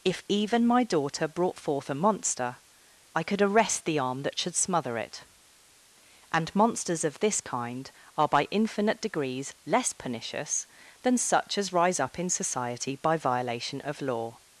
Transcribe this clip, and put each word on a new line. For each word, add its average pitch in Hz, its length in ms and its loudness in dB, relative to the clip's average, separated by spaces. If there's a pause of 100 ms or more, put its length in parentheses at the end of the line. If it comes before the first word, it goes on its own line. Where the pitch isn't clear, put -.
If 180 240 0
even 214 380 2
my 240 180 6
daughter 156 440 0
brought 175 300 -2
forth 139 320 -2
a 147 60 -2
monster, 143 600 0 (560)
I 165 100 0
could 202 180 0
arrest 202 440 4
the 156 140 0
arm 127 240 -2
that - 140 -2
should - 180 -4
smother 143 420 0
it: - 280 -8 (1040)
and 165 240 -2
monsters 196 480 2
of 151 160 -2
this 214 200 0
kind 123 520 -6 (260)
are 151 100 6
by 143 240 4
infinite 214 500 0
degrees 139 520 -4 (120)
less 226 280 0
pernicious - 760 -6 (360)
than 254 140 4
such - 400 0
as 196 140 -2
rise 180 280 4
up 131 180 -2
in 175 120 -2
society 127 680 -4
by 160 200 2
violation 123 680 -2
of 147 200 -6
law. 117 400 -4 (180)